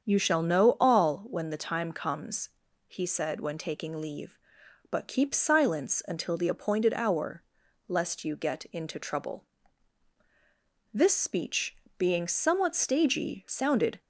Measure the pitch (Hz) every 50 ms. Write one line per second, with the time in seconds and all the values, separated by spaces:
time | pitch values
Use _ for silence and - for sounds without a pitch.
0 | _ - 202 196 - - 175 165 165 170 175 185 208 240 - - 254 262 247 214
1 | 175 156 147 190 202 254 254 175 160 160 156 151 - - 170 165 170 170 160 -
2 | - 160 143 151 - - - - - - _ _ _ _ _ _ _ _ - -
3 | 180 170 - - 156 156 147 - - 147 151 156 - 165 151 - - 160 160 156
4 | 156 156 147 147 - 170 - _ _ _ _ - - - - _ _ _ - -
5 | - - - 254 277 277 - - - - 302 311 294 214 165 151 139 165 - -
6 | - - 170 165 - - 170 175 175 170 175 - - - 208 214 220 226 - -
7 | 233 220 175 156 - - - 170 _ _ _ _ _ _ _ _ _ - 180 175
8 | 175 170 - - - 156 151 147 - 151 131 - - - - 170 160 151 - 147
9 | - - - 143 - - - 196 _ _ _ _ _ _ _ _ _ _ _ _
10 | _ _ _ _ _ _ _ _ _ _ _ _ _ _ _ _ _ _ - 214
11 | 311 392 - - - - - 180 - - - - - - - - _ - _ _
12 | 185 180 180 175 175 175 - - - 311 349 381 381 339 - - - - 262 302
13 | 330 262 - - - - - 190 _ - - - 254 285 285 208 160 - - -
14 | _